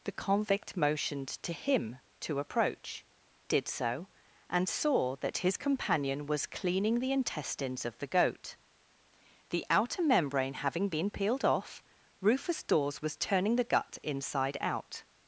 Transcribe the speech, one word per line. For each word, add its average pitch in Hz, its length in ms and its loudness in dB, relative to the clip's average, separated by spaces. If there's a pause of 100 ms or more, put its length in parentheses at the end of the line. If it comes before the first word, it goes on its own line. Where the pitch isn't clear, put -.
The - 80 -4
convict 202 640 0
motioned 147 520 0 (160)
to 170 100 -6
him 131 460 0 (220)
to 139 180 -2
approach. - 640 -2 (400)
Did - 240 0
so, 131 400 -2 (400)
and 180 200 2
saw 156 480 0
that - 220 -4
his 185 180 0
companion 147 720 0
was 147 200 -2
cleaning 196 520 0
the 262 140 -2
intestines 143 720 -4
of 120 140 -6
the 143 80 -6
goat. - 500 0 (920)
The 175 200 -2
outer 233 320 2
membrane 143 520 2
having 170 340 0
been 170 220 0
peeled 214 340 -2
off, 160 380 0 (380)
Rufus 254 420 2
Dawes 147 380 2
was 156 160 -2
turning 202 380 2
the 240 100 2
gut - 380 0
inside 139 580 -2
out. - 420 -4 (240)